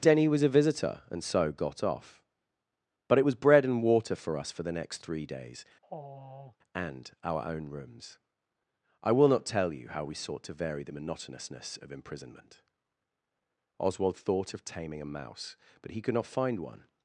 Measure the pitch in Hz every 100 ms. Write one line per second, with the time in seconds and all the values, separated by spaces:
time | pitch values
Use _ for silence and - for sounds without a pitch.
0 | 160 156 156 147 143 139 151 147 65 -
1 | - 85 - 95 78 71 76 - 101 64
2 | - _ _ _ _ _ _ _ _ _
3 | _ 127 139 120 143 147 131 120 113 117
4 | 110 90 - 76 71 - 85 85 82 -
5 | - 80 73 67 62 62 - _ _ 165
6 | 139 135 135 135 135 _ _ 90 85 65
7 | 60 _ 85 80 78 80 73 71 64 58
8 | - - _ _ _ _ _ _ _ _
9 | 107 120 143 131 - 110 90 71 60 73
10 | 73 76 - 71 - 78 82 73 71 73
11 | 78 80 - 64 - 64 - - 69 69
12 | - 73 64 - _ - _ _ _ _
13 | _ _ _ _ _ _ _ _ 95 92
14 | 95 87 - 95 95 101 - 90 80 78
15 | 73 73 62 - - - _ _ - 107
16 | 107 117 117 - 131 110 67 53 _ _